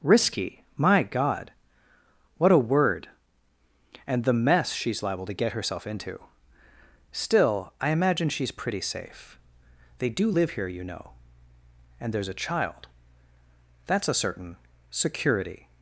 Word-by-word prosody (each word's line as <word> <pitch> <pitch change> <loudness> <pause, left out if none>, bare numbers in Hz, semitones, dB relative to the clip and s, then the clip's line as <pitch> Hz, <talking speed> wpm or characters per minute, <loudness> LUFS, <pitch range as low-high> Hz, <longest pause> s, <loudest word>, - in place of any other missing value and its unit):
Risky! 200 +10 +4
My - - +6
God! - - -2 0.9
What 180 +4 +6
a 175 - +9
word! 140 +2 +2 1.0
And 125 -3 0
the 130 - +3
mess 140 +9 +3
she's 115 -3 -3
liable 95 -2 -4
to 105 - -5
get - - -2
herself - - -4
Into!" 105 -3 -8 0.9
"Still, 100 -3 +2
I 140 - 0
Imagine 170 0 +2
she's 140 -3 -2
pretty 115 -8 -6
safe. 65 - -8 0.6
They 125 - 0
do 205 - +1
live 170 -5 +2
here, 100 -5 -5
you 90 0 -9
know. 85 -8 -12 0.9
And 110 - -5
there's 100 -3 -2
a 95 - -7
child. 95 - -4 1.0
That's - - +1
a - - +2
certain 90 -1 -2 0.3
security." - - -1
115 Hz, 135 wpm, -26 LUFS, 95-155 Hz, 1.0 s, a